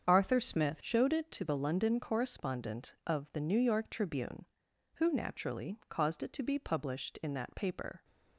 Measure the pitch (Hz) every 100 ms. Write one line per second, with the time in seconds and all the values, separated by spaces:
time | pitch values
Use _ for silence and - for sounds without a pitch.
0 | - 185 196 254 - - 151 151 - 226
1 | 269 311 311 - 165 143 143 175 220 233
2 | - 220 254 - 135 127 120 110 - -
3 | - 151 147 151 151 214 254 214 220 -
4 | 190 139 113 - - _ _ _ _ -
5 | 339 302 - - 135 113 127 214 _ -
6 | 151 - 269 - 240 277 - 151 135 131
7 | - - 151 139 - - 185 - - -
8 | _ _ _